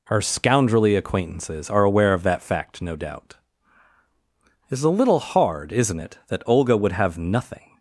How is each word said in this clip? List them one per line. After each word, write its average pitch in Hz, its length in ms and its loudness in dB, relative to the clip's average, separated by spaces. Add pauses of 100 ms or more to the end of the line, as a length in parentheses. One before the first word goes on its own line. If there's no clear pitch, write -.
Her 110 140 0
scoundrelly 113 760 2
acquaintances 82 720 -6
are 104 140 2
aware 101 300 4
of 87 100 -2
that 90 180 0
fact - 400 -6
no 85 140 -6
doubt." 76 420 -12 (1300)
"It's 131 140 -6
a 156 60 2
little 208 300 2
hard, 80 560 -2
isn't 95 260 -2
it, - 220 -14 (100)
that - 180 -4
Olga 120 300 4
would 101 160 0
have 90 260 -2
nothing?" 95 600 -6